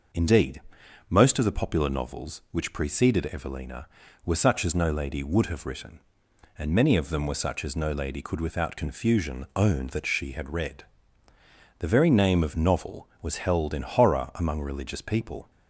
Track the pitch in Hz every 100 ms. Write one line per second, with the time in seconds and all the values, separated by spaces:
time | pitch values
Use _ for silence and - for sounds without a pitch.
0 | _ 87 85 110 69 67 - - - -
1 | _ 87 135 - 110 - 95 82 73 67
2 | 64 65 73 - _ 85 - - 76 -
3 | 127 104 73 69 69 65 64 64 - _
4 | - _ - 82 127 - 85 80 82 76
5 | 71 67 69 95 - 78 - - 58 -
6 | _ _ _ _ - - 76 90 151 95
7 | 73 78 73 69 76 - 73 78 78 71
8 | 69 69 - 80 82 - 82 - 76 -
9 | 113 113 73 64 65 - 104 73 65 76
10 | - - 69 69 69 82 76 69 - _
11 | _ _ _ _ _ - _ _ 82 117
12 | 170 113 95 90 78 80 85 87 - 78
13 | - _ 76 - - 85 76 73 65 -
14 | 117 69 65 - 80 76 71 69 67 -
15 | - 113 110 - - _